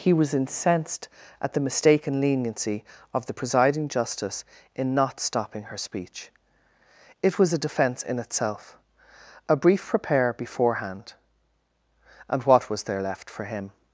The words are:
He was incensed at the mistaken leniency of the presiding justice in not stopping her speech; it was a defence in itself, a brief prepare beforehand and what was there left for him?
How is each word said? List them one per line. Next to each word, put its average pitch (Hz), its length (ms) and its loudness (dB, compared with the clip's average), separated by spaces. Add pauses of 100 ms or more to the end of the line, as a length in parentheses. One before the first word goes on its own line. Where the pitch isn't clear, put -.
He 180 120 4
was 151 200 4
incensed 160 760 -2 (340)
at 139 100 -4
the 160 60 0
mistaken 143 600 2
leniency 123 640 -2 (300)
of 123 140 -4
the - 80 -8
presiding 139 540 2
justice - 580 -6 (280)
in 131 200 -2
not 135 260 0
stopping 104 440 -6
her 107 120 -12
speech; - 540 -10 (920)
it 190 160 2
was 180 140 6
a 165 60 0
defence 139 440 0
in 123 160 -4
itself, - 600 -6 (680)
a 156 100 4
brief 180 300 4
prepare 131 460 0
beforehand 110 800 -4 (1160)
and 131 140 -2
what 131 260 6
was 107 140 -4
there 98 180 -2
left 95 260 -6
for - 160 -12
him? 98 280 -8 (220)